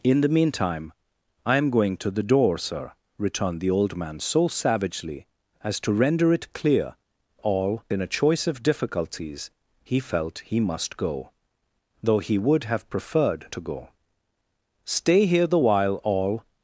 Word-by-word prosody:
'In 130 +3 +5
the 145 - +3
meantime, 90 - 0 0.5
I 125 +3 +4
am 145 +1 +2
going 105 -6 +2
to 105 - -3
the 105 +2 -3
door, 130 +5 +4
sir,' - - -6 0.3
returned 95 -4 -2
the 95 - 0
old 95 0 +1
man 80 -3 -8
so 165 - +2
savagely, 95 - -2 0.4
as - - -2
to 105 - 0
render 165 +9 +4
it 170 - -3
clear 150 -3 +1 0.4
all 100 +1 -1
in 95 -1 -1
a - - -4
choice 155 - +2
of 135 -8 -3
difficulties 85 - -3 0.3
he 130 - -1
felt 85 - -4
he 115 +1 -2
must 90 -7 -2
go, 65 - -5 0.7
though 110 -1 +3
he 105 +1 -1
would 140 +6 +2
have 115 -3 -4
preferred - - -1
to - - -7
go. - - -9 0.9
'Stay 190 +5 +4
here 175 0 +4
the 170 -1 +3
while, 100 -5 +3
all! 100 +2 -1
110 Hz, 160 wpm, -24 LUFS, 95-145 Hz, 0.9 s, In